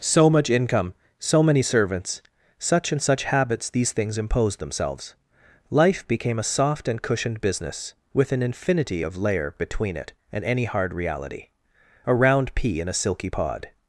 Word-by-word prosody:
So 160 -1 +7
much 150 -2 +4
income, 120 -6 +1 0.2
so 160 -1 +4
many 150 -4 +5
servants, 100 -7 0 0.3
such 170 0 +1
and 150 - 0
such 140 -1 +2
habits 130 -4 +1
these 125 -1 +1
things 110 0 -3
imposed 110 -2 0
themselves. 70 -2 -6 0.6
Life 165 +7 +4
became 115 0 -1
a - - -2
soft 140 +6 +1
and 115 -2 -2
cushioned 115 -1 -2
business, 100 -4 -4 0.2
with 140 0 +2
an 130 -2 0
infinity 125 - -1
of 80 +4 -5
layer 95 -7 -1
between - - -4
it - - -10 0.2
and 105 - -5
any 125 +1 +1
hard 95 -5 -2
reality 80 -6 -6 0.6
a 125 - +3
round 130 +1 +4
pea 75 - -2
in 85 - -5
a 90 - -4
silky - - -1
pod. - - -5
120 Hz, 170 wpm, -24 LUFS, 100-135 Hz, 0.6 s, So